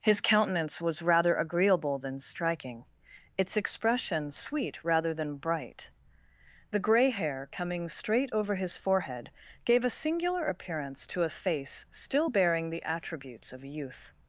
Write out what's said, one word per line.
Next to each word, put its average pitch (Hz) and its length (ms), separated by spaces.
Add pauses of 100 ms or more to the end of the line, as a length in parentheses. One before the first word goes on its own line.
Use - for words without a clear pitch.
His 208 160
countenance 190 640
was 170 220
rather 170 320
agreeable 160 640
than 135 200
striking; 143 680 (520)
its 185 180
expression 202 760
sweet 220 520
rather 165 300
than 151 220
bright; 147 560 (800)
the 208 80
gray 226 320
hair, 143 400
coming 175 360
straight 240 440
over 208 240
his 185 220
forehead, 170 520 (360)
gave 240 180
a 247 60
singular 339 560
appearance 147 640
to 180 160
a 160 60
face - 600
still 311 400
bearing 170 440
the 165 120
attributes 139 720
of 127 100
youth. 139 500 (160)